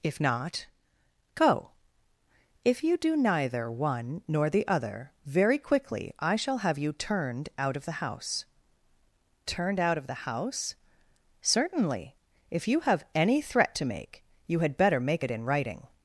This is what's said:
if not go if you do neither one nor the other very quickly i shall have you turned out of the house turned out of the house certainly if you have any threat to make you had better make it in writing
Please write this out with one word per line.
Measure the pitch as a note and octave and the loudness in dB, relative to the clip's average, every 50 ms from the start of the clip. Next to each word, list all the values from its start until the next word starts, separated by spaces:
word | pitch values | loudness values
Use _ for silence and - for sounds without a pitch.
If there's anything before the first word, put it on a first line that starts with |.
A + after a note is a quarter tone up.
| - | -2
if | D#3+ - - | -4 -2 0
not | D3+ C3+ A#2+ A#2+ C3 E3+ - - - - _ _ _ _ _ _ _ _ _ _ _ _ _ | 0 0 0 0 -4 -8 -8 -10 -12 -12 _ _ _ _ _ _ _ _ _ _ _ _ _
go | - D#4+ C#4+ - - - - _ _ _ _ _ _ _ _ _ _ _ _ _ _ _ _ _ _ _ | 4 6 6 6 4 -2 -12 _ _ _ _ _ _ _ _ _ _ _ _ _ _ _ _ _ _ _
if | A#3+ B3 - - | 2 2 4 2
you | D#4+ F4 | 2 2
do | E4+ - D#4+ D#4+ | 2 2 0 2
neither | D4+ B3+ G#3+ F3+ D#3 C#3 B2 B2 A#2+ A#2 A#2 | 2 2 4 2 2 0 0 -2 -2 -4 -4
one | A#2 A#2+ D3 D3+ C3 A#2 A#2 A#2+ D3 F#3 _ | -4 -2 -2 -2 0 -2 -4 -6 -8 -8 _
nor | - D#3 D3+ D3+ D#3 | -2 0 2 2 2
the | - G3+ - | 2 0 2
other | - F#3+ C#3+ A2+ G#2 G#2 A2 B2+ - _ _ _ | 2 0 0 0 -4 -8 -8 -12 -16 _ _ _
very | C#3 C3+ F#3 G3 A3 C4+ | -2 2 4 4 4 4
quickly | C#4+ - - D4 C4+ - - - - - - - - | 0 2 2 2 2 2 -2 -6 -6 -6 -10 -8 -4
i | - E3 G3+ | -2 -2 -2
shall | A3 - C#4 C4+ | 0 -2 -2 -4
have | B3 - F3+ D3 | 0 0 -2 0
you | C#3+ D3 D3+ | 0 -2 -4
turned | D3+ - - - G#3+ F#3+ D3+ B2+ A#2+ B2+ D3+ - _ | -4 -4 -4 -2 -2 -2 -2 -4 -4 -6 -8 -10 _
out | - C#3 C#3 C3 | -4 -4 -2 -2
of | C#3 - | -4 -6
the | - D#3 - - | -8 -6 -6 -6
house | A#2+ - - - - - - - _ _ _ _ _ _ _ _ _ _ _ _ _ _ _ _ _ _ _ _ | -6 -6 -8 -8 -8 -8 -8 -8 _ _ _ _ _ _ _ _ _ _ _ _ _ _ _ _ _ _ _ _
turned | - - - F3 F#3+ G3+ F#3 | -8 -6 -4 -4 -2 0 0
out | F3 E3+ E3 | 2 2 0
of | D#3 C3+ | 0 -4
the | C3 C3 - - | -8 -10 -8 -6
house | C3+ A2+ A#2+ F3 B3+ - - - - - _ _ _ _ _ _ _ _ _ _ _ _ _ | -6 -4 -4 -4 -4 -6 -6 -8 -8 -10 _ _ _ _ _ _ _ _ _ _ _ _ _
certainly | - - - - D4 F#4 F#4+ D#4+ G#3+ D#3 B2 F#2+ E2 - _ _ _ _ _ _ _ _ | -2 2 2 2 2 2 0 0 0 0 0 -4 -6 -12 _ _ _ _ _ _ _ _
if | - E3+ - | -4 -2 0
you | - B3+ E4 | 2 0 2
have | - C#4 G3+ D#3 - _ _ | 4 2 2 2 0 _ _
any | D#3 D#3+ G#3 C4 D4+ | 2 4 4 4 2
threat | D4 - - B3 - - - | 0 0 2 2 2 2 0
to | - D3 | -4 -4
make | B2 G2+ D#2 - _ - - _ _ _ _ _ | -4 -4 -6 -10 _ -20 -20 _ _ _ _ _
you | - E3+ E3 | -2 0 2
had | E3+ D3+ C3+ | 2 0 2
better | - F#3+ G3+ E3 B2+ | 4 4 4 4 2
make | B2 C#3 D#3 - C#3 | 2 0 0 0 -2
it | A#2+ | -4
in | A#2+ A2 A#2 | -4 -4 -2
writing | B2 C#3+ D3 C3+ A#2 - - - - _ _ | 0 0 0 -2 -4 -8 -10 -16 -20 _ _